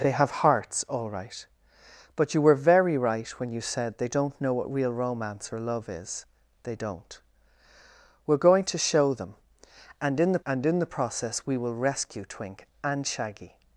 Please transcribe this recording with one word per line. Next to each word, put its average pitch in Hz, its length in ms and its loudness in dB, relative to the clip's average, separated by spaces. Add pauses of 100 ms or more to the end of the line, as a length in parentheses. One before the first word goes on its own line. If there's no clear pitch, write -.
They 139 100 2
have 135 200 2
hearts, - 580 2
all 117 220 -6
right. 101 340 -10 (680)
But 151 180 0
you 156 80 2
were 147 140 8
very 170 420 6
right 113 320 0 (100)
when 123 120 -6
you 117 100 -6
said 117 380 -4
they 123 80 -2
don't 143 340 -2
know 135 100 0
what 123 220 -2
real 131 180 0
romance 117 640 -6
or 113 60 -6
love 113 300 -4
is. 90 360 -10 (380)
They 117 120 -8
don't. 101 460 -10 (1040)
We're 151 240 6
going 190 140 6
to 180 160 -4
show 143 340 2
them, 101 220 -10 (680)
and 139 180 -2
in 175 120 2
the 180 140 -2
and 131 200 -2
in 165 120 2
the 170 140 -2
process 117 540 -6
we 135 120 -2
will 120 180 -4
rescue 123 480 -4
Twink 98 420 -14 (160)
and 143 240 -2
Shaggy!" 104 520 -8 (180)